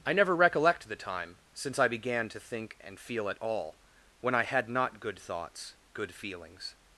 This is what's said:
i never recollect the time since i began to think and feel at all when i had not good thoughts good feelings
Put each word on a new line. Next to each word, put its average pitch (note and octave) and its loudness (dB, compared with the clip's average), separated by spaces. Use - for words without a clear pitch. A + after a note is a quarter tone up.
i C#3+ 2
never F#3 6
recollect E3 6
the G#2+ -4
time F2+ -8
since C3 -6
i C3 6
began A#2 -2
to G#2 -12
think A2 -10
and G2 -14
feel A2 -4
at F#2 -4
all G2+ -4
when B2 0
i A#2 4
had B2 0
not A#2+ -2
good G2+ -6
thoughts - -10
good G2 -8
feelings F2 -12